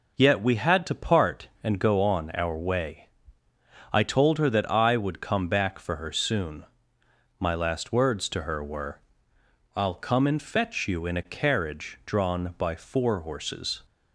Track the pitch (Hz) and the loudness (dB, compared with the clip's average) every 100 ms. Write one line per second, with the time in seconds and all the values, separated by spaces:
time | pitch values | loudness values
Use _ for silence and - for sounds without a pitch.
0 | _ - 135 107 117 113 135 185 170 120 | _ 4 6 6 2 2 2 0 0 -8
1 | - 170 95 - - _ 110 98 110 98 | 4 4 4 -2 -18 _ -2 2 2 4
2 | 101 92 80 87 87 80 87 92 78 76 | 2 0 -2 -4 -2 -2 -2 -2 -2 -10
3 | - _ - _ _ _ _ - - 107 | -20 _ -20 _ _ _ _ -20 -2 0
4 | 107 - 147 156 151 107 - 107 113 120 | 2 4 4 4 2 2 2 2 4 2
5 | 98 85 - 101 87 101 95 - - 78 | -2 -6 -2 0 2 0 0 -4 -6 -6
6 | 80 - - 110 85 76 - _ _ _ | -4 -4 -2 -2 -2 -8 -16 _ _ _
7 | _ _ _ _ 90 85 82 82 - 117 | _ _ _ _ -2 0 0 -2 -2 0
8 | 131 104 - 92 78 76 73 73 71 - | 2 0 -4 -6 -4 -6 -6 -6 -8 -10
9 | _ _ _ _ _ _ _ 104 98 87 | _ _ _ _ _ _ _ -2 -2 -4
10 | - 127 143 151 - 220 233 - - 87 | 0 2 2 0 -2 -2 -2 -4 -2 -2
11 | 85 87 - - 147 123 80 76 - - | -2 -4 -6 -2 0 0 -2 -8 -14 -16
12 | - 104 92 90 90 82 87 80 - 135 | -2 0 0 0 -4 -2 -4 -4 -4 -2
13 | 123 98 80 71 - - - - - _ | 0 -2 -4 -8 -8 -8 -8 -8 -12 _
14 | _ | _